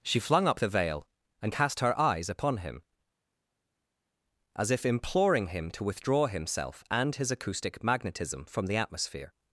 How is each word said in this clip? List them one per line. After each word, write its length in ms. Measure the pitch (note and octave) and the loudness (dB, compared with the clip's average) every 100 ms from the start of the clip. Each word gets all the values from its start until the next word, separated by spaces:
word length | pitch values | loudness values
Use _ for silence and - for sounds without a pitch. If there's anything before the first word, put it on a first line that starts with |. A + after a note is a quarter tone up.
She 160 | - A#2+ | 0 -2
flung 280 | - D#3+ F#3+ | 4 4 4
up 140 | - | 2
the 100 | G#2+ | 2
veil, 380 | G2 E2+ D2 - _ _ _ | 2 2 -2 -8 _ _ _
and 120 | G#2+ | -6
cast 300 | - C#3+ - | 0 0 2
her 180 | A#2+ - | 0 4
eyes 300 | D3+ E2+ F2 | 2 2 -4
upon 300 | F#2 C#3+ A#2 | -2 -2 -2
him, 240 | F2 B1+ _ _ _ _ _ _ _ _ _ _ _ _ _ _ _ _ _ | -6 -10 _ _ _ _ _ _ _ _ _ _ _ _ _ _ _ _ _
as 160 | - G#2 | -4 0
if 140 | B2 | 2
imploring 640 | B2+ A#2+ - F#3 G3 D3 F#2 | 2 0 2 4 4 4 2
him 240 | F2+ D#2+ | -4 -6
to 140 | - | -2
withdraw 420 | G2+ F#2+ - C#3 C#3+ | -4 -2 2 2 2
himself 560 | F#2+ D#2+ - C2+ - - | 0 -4 -4 -4 -8 -2
and 240 | A2+ C#3 | 0 0
his 160 | C#3 B2+ | 0 -2
acoustic 520 | B2+ - F#2+ G2+ - | -2 -4 -4 -6 -2
magnetism 600 | A2 B2 G2+ - E2+ C2+ | 0 0 -2 -4 -6 -6
from 220 | C#2+ - F#2+ | -6 -4 0
the 100 | G#2+ | 0
atmosphere. 560 | A2 E2+ - - C2+ _ _ | -2 -4 -6 -6 -12 _ _